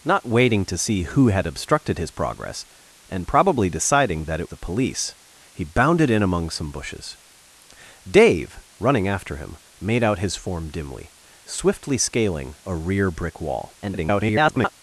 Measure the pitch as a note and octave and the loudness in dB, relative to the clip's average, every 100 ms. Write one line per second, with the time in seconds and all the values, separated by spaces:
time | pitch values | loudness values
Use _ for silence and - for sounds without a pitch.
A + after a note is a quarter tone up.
0 | D3 F#3+ B2 A2+ B2+ G#2+ F#2 F2+ - G2+ | 2 0 2 4 4 4 0 -2 0 0
1 | E2+ C#3 B2 F#2+ E2 C#2 - D3+ - F2 | 2 4 6 4 -2 -6 0 0 0 -4
2 | E2 - A#1+ A1+ G1+ - - - - - | -6 -4 -6 -6 -10 -12 -16 -20 -20 -20
3 | - F#2 E2+ C#3 F#3 C#3 F#2+ D#2 - C#3+ | -10 -8 2 4 4 4 0 0 2 2
4 | B2+ D#2+ D#2 D#2 - - - F#2+ B2 - | 2 -2 -4 -6 -6 -10 -6 -2 -2 -4
5 | - - - - - - E2 - C#3 E3+ | -8 -10 -20 -20 -20 -10 -4 2 4 4
6 | D3 G#2+ G2 F2 E2 - D#2 C#2+ - - | 4 4 2 0 -2 -6 -8 -10 -12 -12
7 | - - - - - - - - - - | -16 -20 -20 -20 -20 -20 -20 -20 -20 -20
8 | - D#3 A3+ F2+ - - - - A#2+ C3+ | 2 6 6 4 -4 -14 -20 -2 0 2
9 | F#2+ F#2+ - D2 G1+ - - - F#2+ A#2+ | 0 -2 -6 -10 -10 -16 -20 -8 -2 2
10 | A2+ G2 G2 - - F2 D#2+ E2+ C#2+ A#1 | 2 0 -2 -4 -6 -6 -6 -8 -10 -12
11 | G1+ - - - - - F3+ G3 - B2+ | -16 -20 -20 -20 -12 -2 -2 -2 -4 -2
12 | - B2 G#2+ D#2 C2 C#2 - E2+ E2+ G2 | 0 0 0 -2 -8 -10 -6 -4 0 2
13 | G2 E2 E2 - D#2 A#1+ - - G2+ F#2 | 2 0 -8 -6 -6 -6 -8 -10 -8 -4
14 | E2 G2+ G#2+ G#2+ D3+ C3 A2 - | 0 2 2 2 2 2 -2 -2